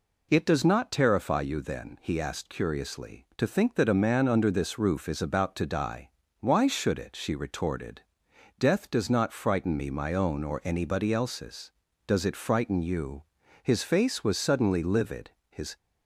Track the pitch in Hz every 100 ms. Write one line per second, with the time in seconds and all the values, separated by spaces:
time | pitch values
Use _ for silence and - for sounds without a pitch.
0 | _ _ _ 151 - 151 160 208 - -
1 | 127 98 - 73 69 76 65 64 58 -
2 | - 82 76 65 - - 87 71 67 -
3 | 57 53 _ - 110 - 233 - 117 98
4 | 107 123 135 113 107 92 82 - 104 73
5 | - 78 85 95 95 - 82 78 64 58
6 | - _ _ _ 120 175 269 - 120 69
7 | - - - 73 69 - 85 65 58 -
8 | _ _ _ _ - _ 127 196 - 123
9 | 101 123 113 - 113 95 92 76 69 69
10 | 73 92 92 73 76 73 92 87 80 95
11 | 107 113 123 - 58 - - _ _ _
12 | - 101 90 - - 113 120 92 85 90
13 | 69 73 _ _ _ - - 117 - 170
14 | 254 - 110 92 - 139 107 90 82 107
15 | 107 62 - _ _ - 76 - _ _